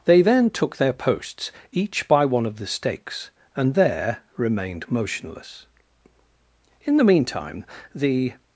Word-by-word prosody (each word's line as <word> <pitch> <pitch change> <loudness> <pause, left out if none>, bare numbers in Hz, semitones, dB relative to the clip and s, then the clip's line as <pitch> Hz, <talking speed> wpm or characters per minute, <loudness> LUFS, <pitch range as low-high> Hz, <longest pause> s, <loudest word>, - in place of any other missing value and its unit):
They 175 +1 +9
then 235 +4 +5
took 155 -7 -3
their 135 -1 +2
posts 130 - -3 0.2
each 195 +3 -2
by 145 -1 +6
one 125 -4 +1
of 110 -1 -6
the 105 -3 -10
stakes, - - -5 0.3
and 135 -1 0
there 120 -11 +1
remained 100 -8 -3
motionless. 115 -5 -6 1.1
In 290 0 +2
the 280 - +6
meantime 130 - +1 0.3
the 130 -3 0
130 Hz, 135 wpm, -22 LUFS, 115-180 Hz, 1.1 s, They